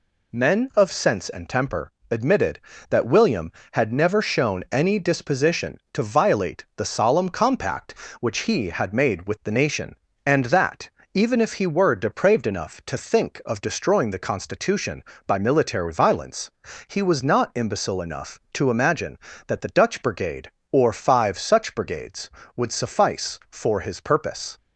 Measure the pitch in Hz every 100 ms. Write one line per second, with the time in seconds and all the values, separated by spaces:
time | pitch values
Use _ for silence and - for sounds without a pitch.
0 | _ _ _ 117 131 202 262 - 190 -
1 | 160 104 - 92 87 131 139 85 65 _
2 | _ 117 127 190 92 - - - - 113
3 | 113 180 220 98 82 - - - 110 123
4 | 170 208 - - 117 92 - 131 180 208
5 | 175 160 - 135 151 170 - - _ -
6 | 110 131 202 120 87 - - - 107 -
7 | 113 156 185 - 240 262 98 67 - -
8 | - - 120 - - 202 90 - 101 107
9 | 139 90 95 104 - 113 147 - 90 -
10 | _ _ - 139 120 175 131 - - _
11 | _ 185 226 247 214 - 185 151 185 107
12 | 107 - 190 214 110 95 76 - - 127
13 | - 226 160 - - 107 110 - - 202
14 | 117 92 - 98 - 98 - 202 - 71
15 | - - - 98 107 156 127 101 85 85
16 | 180 151 67 - - _ - - - 196
17 | 190 147 135 214 247 123 110 101 - 92
18 | 85 71 - - _ - 139 113 143 160
19 | 85 64 - - - 107 - - - -
20 | 127 92 92 67 - _ _ 139 120 -
21 | - 123 107 95 - 220 - - 95 80
22 | 58 - - - - - 120 - 123 -
23 | 190 - - - _ - 123 101 101 90
24 | - 151 - - - - _